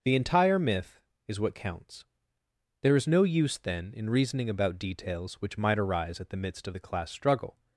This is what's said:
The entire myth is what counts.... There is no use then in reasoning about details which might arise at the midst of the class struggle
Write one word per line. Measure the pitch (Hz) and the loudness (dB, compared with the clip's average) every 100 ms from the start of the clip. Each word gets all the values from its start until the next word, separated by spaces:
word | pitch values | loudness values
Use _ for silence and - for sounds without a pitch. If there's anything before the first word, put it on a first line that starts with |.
The | 131 | 2
entire | 131 127 175 185 196 | 0 4 4 4 4
myth | 143 95 - _ _ _ - | 2 0 -4 _ _ _ -10
is | 104 | -4
what | 107 | -4
counts.... | - 101 85 - - _ _ _ _ _ _ _ _ | -4 -8 -8 -16 -20 _ _ _ _ _ _ _ _
There | 135 | 4
is | 143 151 | 4 4
no | 170 | 4
use | 196 160 143 - | 4 4 0 0
then | - 87 92 | -4 -6 -6
in | - 110 | -6 0
reasoning | 123 131 135 117 | 2 2 0 -2
about | 98 98 90 | 0 0 0
details | 98 92 - 85 90 | -6 -6 -6 -6 -8
which | - 101 - | -8 -8 -2
might | 107 107 | 0 2
arise | 98 87 82 85 | 2 0 -2 -8
at | 92 | -8
the | 95 | -6
midst | 95 - 101 | -6 -6 -10
of | |
the | 90 | -12
class | - 90 82 | -6 -6 -6
struggle | - 143 139 - _ _ | -2 0 0 -2 _ _